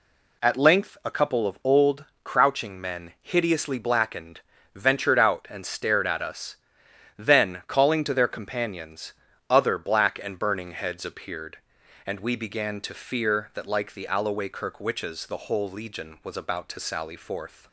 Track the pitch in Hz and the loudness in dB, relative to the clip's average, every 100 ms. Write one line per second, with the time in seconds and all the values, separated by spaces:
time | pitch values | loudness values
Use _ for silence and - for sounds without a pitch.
0 | _ _ _ _ 120 120 147 185 - - | _ _ _ _ 0 6 6 6 0 -8
1 | 117 - 147 120 104 - 131 139 143 139 | -8 0 0 2 0 -2 4 6 6 2
2 | - _ - 127 139 135 110 95 92 87 | -10 _ -2 4 4 2 -10 -8 -8 -8
3 | 87 _ - 175 170 160 - 127 120 117 | -10 _ -2 0 2 0 0 -4 0 2
4 | 110 90 82 80 _ _ _ 98 123 135 | 0 -4 -12 -20 _ _ _ 0 2 2
5 | 143 123 110 90 - 101 92 - 110 104 | 2 6 6 4 -6 -12 -10 -4 0 2
6 | 92 82 82 - - - _ _ _ _ | 2 -2 -4 -8 -14 -16 _ _ _ _
7 | - - 110 139 101 90 - - 143 156 | -20 -6 4 6 6 -2 -2 4 4 4
8 | 147 131 123 - 101 123 117 90 80 80 | 0 0 0 -2 -8 -4 -4 -6 -12 -14
9 | - _ _ _ _ 131 127 90 92 107 | -18 _ _ _ _ 4 6 -2 2 4
10 | 101 - 101 92 104 95 90 85 95 87 | 4 0 -10 -4 -2 -2 -6 -6 -6 -6
11 | 90 - - 82 80 - _ _ _ - | -10 -10 -10 -10 -10 -16 _ _ _ -14
12 | - 101 110 117 110 110 107 104 - - | -10 -6 -4 -4 -4 -4 -4 -6 -10 -12
13 | - 123 110 104 104 - 92 104 104 - | -6 -2 0 0 -2 -12 -2 -2 -2 -10
14 | 92 98 107 101 98 - 101 - 104 113 | -2 0 0 -2 -4 -6 -8 -4 -6 -4
15 | 87 82 - 90 - 110 101 95 113 - | -6 -8 -8 -10 -2 -2 -2 -6 -10 -10
16 | 80 78 98 92 85 87 - - - 85 | -12 -12 -10 -8 -4 -6 -6 -10 -6 -6
17 | 80 85 - 92 78 - _ | -6 -12 -8 -8 -8 -16 _